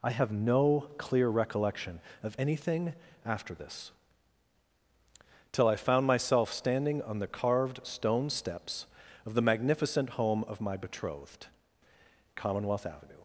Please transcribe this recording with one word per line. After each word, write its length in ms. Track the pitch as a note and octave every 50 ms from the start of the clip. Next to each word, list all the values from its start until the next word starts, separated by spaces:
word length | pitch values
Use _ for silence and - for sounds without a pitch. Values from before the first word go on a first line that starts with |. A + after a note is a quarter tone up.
| -
I 80 | B2
have 200 | A2+ A#2 C3+ G#2+
no 580 | G#2+ G#2 G#2+ A#2 A#2+ C3+ C#3+ D3 D3 D3 C#3 - -
clear 320 | - - - C3 B2+ B2+ A#2+
recollection 720 | G#2+ A2+ G#2+ - - G#2+ G#2 G#2 - - - - F2 E2 - - - - -
of 120 | G#2+ G#2
anything 580 | - C3+ D3 D#3 D3+ - - E3 E3 F3 E3+ - - - - - _ _
after 300 | A#2 A2 - - - F2+
this 360 | D#2 D2+ - - - - - _ _ _ _ _ _ _ _ _ _ _ _ _ _ _ _ _ _ _ _ _ _ _ _ _ - - _ - - _ _
till 160 | - - B2
I 100 | A2 G#2+
found 300 | G2+ - - B2+ C3 C#3
myself 460 | C3+ B2+ A#2 - - C3+ B2 A2+ -
standing 480 | - - - C3 B2 C3+ C#3+ D3 D3 C#3+
on 180 | - A2+ G#2+ G#2
the 60 | G2+
carved 580 | - - - - B2 B2 B2+ C3 C3 B2 - -
stone 440 | - - - - A2 A2 A#2+ C#3 D3
steps 560 | C#3+ - - F2+ E2+ E2+ - - - - - _ - - - - - - _
of 80 | A2
the 80 | G#2+ A#2
magnificent 720 | A#2 A#2 A2 A2 A#2+ C3+ D#3 D3+ D#3 C#3 - D3 C3+ A#2+
home 340 | - - A#2 A2 G#2+ G#2+ G#2+
of 160 | - G#2 -
my 160 | A2 G2+ F#2+
betrothed 720 | F#2 F#2 F#2 - - - F2+ D2 C#2+ C#2 - - _ - - _ _ _ _ _ _ _ _ _ _ _ _ _ _ _ _ _
Commonwealth 500 | - - G#2 G2 G2+ G#2 G2+ G2+ G2+ -
Avenue. 300 | G2+ D2+ - - - - -